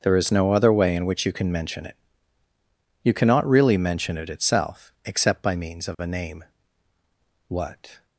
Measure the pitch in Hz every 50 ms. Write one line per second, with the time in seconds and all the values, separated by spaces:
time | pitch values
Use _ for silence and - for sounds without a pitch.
0 | - 98 92 92 90 - 113 98 95 98 101 104 110 113 107 104 95 90 87 87
1 | 87 92 92 - - 98 90 - 98 90 87 85 80 78 - - 80 - - _
2 | _ _ _ _ _ _ _ _ _ _ _ _ _ _ _ _ _ _ _ _
3 | _ 120 - - 127 117 120 143 - 139 131 135 139 131 104 92 90 90 87 85
4 | - - 85 80 80 78 76 - - - - 101 78 - - - - - _ _
5 | _ 110 101 - - 117 95 _ - 101 90 87 85 82 82 85 85 - 85 -
6 | 87 87 90 90 87 80 80 82 80 _ _ _ _ _ _ _ _ _ _ _
7 | _ _ _ _ _ _ _ _ _ _ 90 87 85 71 - _ - - - -
8 | _ _ _